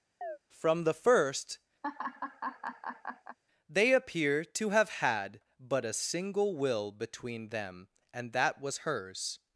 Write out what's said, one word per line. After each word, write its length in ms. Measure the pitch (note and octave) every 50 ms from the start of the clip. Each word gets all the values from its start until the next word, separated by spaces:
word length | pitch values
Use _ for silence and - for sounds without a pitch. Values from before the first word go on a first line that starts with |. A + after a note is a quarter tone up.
| _ _ _ _ F4+ E4+ D#4 - _ _
From 320 | - - - D#3+ D#3+ E3+ E3
the 100 | D#3+ D#3
first, 640 | - - A#3+ B3+ G#3 D3+ C3+ C#3 - - - - - _ _ _ _ - D4 C#4+ - - C4+ - - C#4 C#4 - - - B3+ C#4 - - A#3 A#3+ - - - B3 - _ - A#3+ - _ - - _ _ _ _ _ _
they 240 | _ D3+ F3+ G#3+ B3+
appear 520 | C4 B3+ B3+ - - E3 D3+ C#3+ C#3+ D3+ E3+
to 260 | - _ - A3 G#3
have 200 | G3 A3 G#3+ -
had 520 | - - D3+ B2+ A2+ G#2 G2 G2 G2+ G#2 _ _ _ _
but 240 | C3 A#2+ C3+ C3 A#2+
a 80 | A2
single 640 | A2 - - - - E3+ F#3+ G3+ F#3+ G3+ G3+ G#3 F#3
will 360 | C#3 C#3 C3+ A#2+ G#2+ G#2 G#2
between 560 | G2+ G#2 A2+ - - - - B2 A#2 A2+ A2
them 400 | G#2+ A#2 A2 G#2 F#2 F#2 F2+ F#2 _ _ _ _ _ -
and 180 | B2+ A#2+ A#2+
that 300 | A#2 B2+ C3+ D#3 - -
was 160 | C3+ C#3 - - -
hers. 540 | E3 C#3+ A2 F#2+ F#2 F#2 - - - - - _ _ _